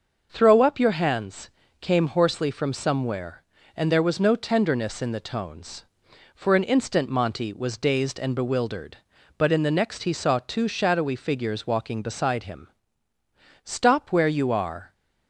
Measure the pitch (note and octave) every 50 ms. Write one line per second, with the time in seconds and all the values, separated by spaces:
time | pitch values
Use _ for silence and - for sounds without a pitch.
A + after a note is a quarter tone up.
0 | _ _ _ _ _ _ - - A3+ A3 G#3+ A3+ B3 C#4+ - - B3 A3+ F3+ D#3
1 | F3 D3+ B2+ A2+ G#2+ F#2+ - - - - _ _ _ _ _ _ - - F3+ F3
2 | E3 C#3+ - F3 E3+ E3 - - D#3+ C#3+ C3 - D3+ C#3 C3 - - D#3 C#3 C3+
3 | C3 A#2+ G#2 F#2+ F2 E2+ - - _ _ _ _ _ _ _ - D#3 D#3+ D#3+ D#3+
4 | D#3+ F3 E3 - F#3+ G#3 A#3 A#3+ - - A3+ A3+ G#3+ E3 C#3 A#2+ A2+ G#2+ - -
5 | C3 A#2+ A2+ G#2+ _ - - A2+ G2 D#2+ D#2 E2+ F2 - - - _ _ _ _
6 | _ _ - - - _ _ _ - G3 F#3+ F#3+ F#3+ - B3 C4+ - - - E3+
7 | C3+ - C3+ B2+ A#2+ A2+ G#2+ - A#2+ G#2+ G2 F2+ B2 B2+ A2+ - - C#3+ C3+ C3
8 | C3+ C3+ - - C3 C3 B2+ C3 B2+ A#2+ C3 B2+ A#2+ A2 A2 F#2 D2 D2 - -
9 | _ _ _ _ _ _ _ _ D#3 D3+ D#3+ D#3 D3+ D3 D3+ F3 A3 - - -
10 | - F3+ D#3+ - - D#3 C3 B2 _ - - A3+ A#3 G#3+ - - G#3 F3+ F3 E3+
11 | D#3 C#3 C3 - - - C#3+ B2+ A#2+ A2 G#2+ G#2+ - - A#2 A2+ - - A#2 A2
12 | G#2 A#2 - - D3 C3+ B2 A#2 - - F2 C2+ D#2+ _ _ _ _ _ _ _
13 | _ _ _ _ _ _ _ _ _ _ - _ _ - - - - A#3+ C4 D4
14 | _ - F#3 E3+ D#3+ D#3 D#3 D3 C3+ B2+ A#2 G#2 F#2 E2+ E2 F2 - - _ _
15 | _ _ _ _ _